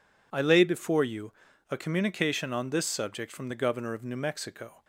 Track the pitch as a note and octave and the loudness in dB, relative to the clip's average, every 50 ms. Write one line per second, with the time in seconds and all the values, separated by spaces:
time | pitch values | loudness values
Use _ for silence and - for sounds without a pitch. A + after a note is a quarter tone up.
0 | _ _ _ _ _ _ - C#3 C#3 D3+ E3 F3 F3+ E3+ E3+ - - - D#3+ D#3 | _ _ _ _ _ _ -2 0 6 8 8 8 8 6 4 -2 0 2 2 2
1 | C#3+ B2 A2 G#2+ G#2 A2 _ - - - _ _ _ _ C#3 - - D#3 D#3+ F3+ | 2 2 -2 -8 -10 -10 _ -20 -20 -20 _ _ _ _ -8 -6 -4 -2 -2 0
2 | G3+ G#3+ F#3 - E3 D#3 C#3 - D3+ C3+ B2 A#2+ B2+ C3 C#3 E3 D#3 - - - | 0 -2 0 0 0 0 0 -2 -4 -4 -4 -4 -4 -2 -2 -2 -2 -2 -4 -4
3 | A2 G#2 G2+ - A2+ - - - C3 B2 A#2+ A#2 C3+ B2 A#2 B2 A#2 A#2 A2+ A2+ | -4 -6 -6 -10 -10 -10 -10 -10 -8 -8 -4 -2 0 0 0 -2 -4 -6 -6 -6
4 | B2 B2 B2 B2+ C#3 D3+ D3 - - A2+ - - A#2 A#2 - - _ | -6 -8 -6 -4 -4 -4 -6 -6 -10 -12 -12 -12 -16 -16 -16 -20 _